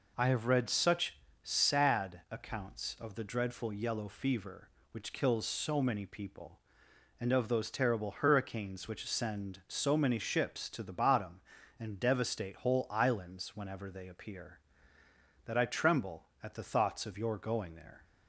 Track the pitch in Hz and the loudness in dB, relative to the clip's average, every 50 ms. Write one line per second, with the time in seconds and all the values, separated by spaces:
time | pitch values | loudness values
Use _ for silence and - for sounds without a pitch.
0 | _ _ _ - 123 127 131 117 110 120 127 127 120 - - - - 170 170 170 | _ _ _ 2 4 4 4 4 4 4 4 4 4 2 0 4 4 4 4 4
1 | - - - - - - - _ _ - - - - - 147 143 143 143 123 107 | 0 -6 -6 -14 -20 -20 -20 _ _ -4 0 2 2 4 4 6 6 6 4 2
2 | 98 95 87 87 - _ 117 - - - 120 107 95 98 - - - - - - | 0 -4 -8 -14 -12 _ -10 -10 -8 -6 -6 -6 -6 -8 -12 -10 -10 -10 -10 -8
3 | 117 110 98 113 110 101 - 123 120 120 113 - 123 110 104 101 110 117 113 110 | -10 -8 -6 -8 -8 -2 0 0 0 0 -2 -4 -4 -4 -2 -2 -2 -2 -2 -2
4 | 104 101 - - - 139 131 110 95 98 92 90 - - _ _ _ _ - - | -4 -8 -8 -2 0 0 0 0 -2 -8 -14 -14 -18 -20 _ _ _ _ -12 -10
5 | - - - - - 131 120 110 104 - - - - - 151 147 131 123 110 104 | -10 -10 -4 0 2 2 2 2 0 -4 -4 -4 -2 0 0 2 2 0 0 -2
6 | 98 92 - - 104 98 _ - 85 78 87 _ _ _ _ _ _ _ - - | -6 -8 -8 -8 -8 -8 _ -12 -16 -16 -16 _ _ _ _ _ _ _ -20 -20
7 | _ _ _ _ 117 120 127 131 113 107 120 110 107 - - - 135 120 117 107 | _ _ _ _ 0 2 4 2 2 2 0 0 0 -2 -2 0 2 2 2 0
8 | 107 104 - - - 147 147 135 123 - - 113 104 98 95 92 - - 110 - | -2 -6 -4 0 4 6 6 6 4 0 -6 -6 -4 -6 -6 -8 -6 -8 -8 -8
9 | - - - - 120 110 104 101 98 98 90 90 - _ - - - 143 147 156 | -6 -6 -4 -2 -2 -2 -2 -4 -6 -6 -8 -12 -14 _ -6 -2 2 2 4 4
10 | 147 127 123 110 - - - 165 135 85 - - - - - - 104 95 92 110 | 4 4 2 0 -2 0 0 0 0 0 -2 -10 -10 -10 -8 -8 -8 -8 -2 2
11 | 120 135 135 117 95 87 87 92 _ - - - - - _ _ 113 110 101 92 | 4 6 6 4 2 -2 -12 -18 _ -20 -20 -20 -20 -20 _ _ -8 -8 -4 0
12 | 117 120 135 123 120 - - - 101 95 98 - - 123 127 131 - - 104 107 | 2 4 4 4 2 -2 -2 -4 -6 -6 -8 -2 0 2 2 2 0 0 0 2
13 | 120 131 123 101 90 87 92 92 - - - 107 101 95 98 92 98 98 90 95 | 2 2 2 0 -4 -10 -12 -12 -12 -12 -8 -8 -8 -8 -8 -8 -8 -8 -8 -10
14 | 92 92 87 - - 113 98 90 87 85 - _ _ _ _ _ _ _ _ _ | -12 -12 -14 -12 -12 -12 -10 -10 -12 -16 -18 _ _ _ _ _ _ _ _ _
15 | _ _ _ _ _ _ _ _ _ - 113 120 123 120 - - - 160 170 139 | _ _ _ _ _ _ _ _ _ 0 2 2 2 2 0 4 4 6 6 4
16 | 98 92 82 80 _ _ _ _ - 107 - - 107 - - 123 107 98 - - | 0 -2 -8 -10 _ _ _ _ -12 -10 -8 -10 -10 0 2 4 4 4 2 -4
17 | - 110 92 98 113 113 110 101 - 113 117 113 98 85 80 82 - - - - | -10 -8 -6 -4 -2 -2 -2 -4 -2 -2 -2 -2 -2 -6 -12 -14 -18 -18 -20 -20
18 | - _ _ _ _ | -20 _ _ _ _